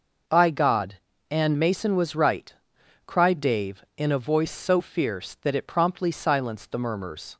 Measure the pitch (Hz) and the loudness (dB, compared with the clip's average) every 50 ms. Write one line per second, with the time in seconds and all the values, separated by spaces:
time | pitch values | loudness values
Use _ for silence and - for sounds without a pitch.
0 | _ _ _ _ _ _ 156 170 175 175 147 - 151 135 117 107 98 98 98 - | _ _ _ _ _ _ 4 4 4 4 4 2 2 2 2 2 -2 -4 -10 -18
1 | _ _ _ _ _ _ 151 160 156 156 147 143 160 175 190 - - 214 196 180 | _ _ _ _ _ _ -2 0 0 2 2 2 2 0 0 0 -2 0 0 0
2 | 175 156 - 151 156 131 107 - - - - _ _ _ _ _ _ _ _ _ | -2 -2 0 2 2 2 2 0 -8 -18 -20 _ _ _ _ _ _ _ _ _
3 | _ - - - 175 185 185 147 139 135 117 107 101 95 98 - - _ _ - | _ -4 2 2 4 4 2 2 0 0 0 0 -2 -4 -8 -12 -20 _ _ -4
4 | 151 147 143 135 117 151 151 156 165 160 - - - - 185 180 175 - - 180 | 0 0 0 0 0 0 0 0 0 -2 -6 -8 0 2 2 2 0 -2 -4 -2
5 | 147 117 101 92 - - - _ _ 147 131 135 - - - 175 165 180 180 - | -2 -2 -2 -6 -10 -14 -16 _ _ -2 -2 -2 -6 -4 0 0 0 0 0 -2
6 | 185 170 165 - - 165 147 135 131 120 110 107 - _ - 123 123 120 110 101 | -4 -4 -4 -2 0 0 0 0 0 -4 -8 -10 -10 _ -6 -4 -4 -4 -4 -6
7 | 95 90 78 76 - - - | -8 -8 -10 -12 -14 -16 -18